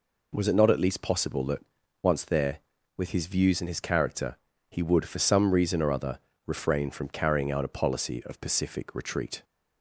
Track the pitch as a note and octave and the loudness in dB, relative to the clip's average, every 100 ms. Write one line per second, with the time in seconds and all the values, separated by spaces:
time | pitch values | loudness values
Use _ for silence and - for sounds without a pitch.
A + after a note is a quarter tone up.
0 | _ _ _ G2+ G2+ F#2+ G#2+ D2 F#2 - | _ _ _ -2 2 6 6 6 2 0
1 | - F2+ D#2 D2 C2+ C#2 _ _ _ _ | -2 -2 -2 -2 -2 -4 _ _ _ _
2 | F#2 D2+ - D#2+ C#2+ D2 _ _ _ - | 0 0 0 0 0 -4 _ _ _ -8
3 | F#2 F2+ E2+ F#2+ F#2+ F2+ F2 E2+ - E2+ | -4 -2 -2 2 4 2 -4 -6 0 0
4 | C2+ - B1+ - _ _ _ - E2 E2+ | 0 -2 -8 -8 _ _ _ -4 4 4
5 | - - - G2 G2+ F#2 F2 F2 D2+ C2+ | 2 -4 2 4 4 4 2 0 0 0
6 | C2+ B1 _ _ - D#2 - D2 C#2+ - | -4 -8 _ _ -8 -4 0 0 -2 -4
7 | C#2+ - D#2 D2 C#2 C#2 C2+ - C#2 C2 | -8 -2 0 2 0 -2 -4 -2 -2 -2
8 | - A#1+ - - - - C#2+ - - - | -6 -8 -8 -12 -4 -4 -4 -8 -8 -10
9 | - - A1+ - _ _ _ _ | -4 -4 -4 -10 _ _ _ _